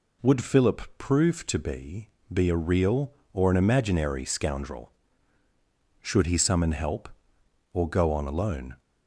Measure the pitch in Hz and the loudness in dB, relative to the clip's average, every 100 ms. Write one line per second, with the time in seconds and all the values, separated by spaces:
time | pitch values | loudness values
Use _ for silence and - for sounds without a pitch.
0 | _ _ 120 135 - 135 120 - - - | _ _ 2 2 4 4 4 0 -12 -16
1 | - 139 170 165 - 82 71 65 69 95 | 0 2 2 0 -6 -6 -4 -8 -10 -12
2 | 107 _ _ 92 90 85 82 90 92 127 | -14 _ _ 0 2 0 2 2 2 0
3 | 139 _ _ 98 92 92 98 131 107 87 | -4 _ _ 0 4 4 4 2 2 0
4 | 76 67 65 - 78 71 69 62 58 _ | 0 -4 -6 -4 -4 -4 -8 -12 -16 _
5 | _ _ _ _ _ _ _ _ _ _ | _ _ _ _ _ _ _ _ _ _
6 | - 104 82 85 - 90 82 76 78 113 | 0 0 2 0 2 2 0 -2 -4 -6
7 | - - _ _ _ _ _ 92 82 92 | -12 -20 _ _ _ _ _ -4 -2 0
8 | 82 76 71 78 107 73 64 65 _ _ | 0 0 -4 -4 -4 -6 -10 -16 _ _